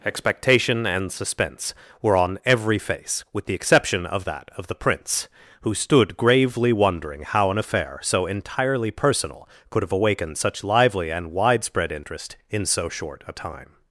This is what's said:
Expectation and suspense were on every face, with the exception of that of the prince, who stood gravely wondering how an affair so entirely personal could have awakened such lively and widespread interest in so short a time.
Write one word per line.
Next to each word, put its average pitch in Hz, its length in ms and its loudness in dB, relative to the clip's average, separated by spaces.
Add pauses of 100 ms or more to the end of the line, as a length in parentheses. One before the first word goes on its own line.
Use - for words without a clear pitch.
Expectation 117 840 0
and 92 240 -2
suspense - 600 -6 (280)
were 104 140 4
on 92 300 2
every 110 340 4
face, - 440 -6 (100)
with 104 120 -6
the 101 80 -4
exception 95 520 2
of 92 200 -6
that 73 320 -8
of 98 100 -12
the - 80 -6
prince, - 520 -2 (340)
who 107 140 -2
stood 117 420 2
gravely 120 560 4
wondering 82 480 0
how 98 300 2
an 98 60 0
affair 80 440 -4
so 92 240 0
entirely 113 640 -2
personal - 580 -2 (220)
could 104 140 0
have 87 80 -6
awakened 95 460 0
such - 260 -4
lively 101 480 2
and 85 200 -6
widespread 101 600 0
interest 76 440 -12 (140)
in 104 160 -4
so 85 240 -2
short 71 380 -10
a - 40 -14
time. - 400 -14 (180)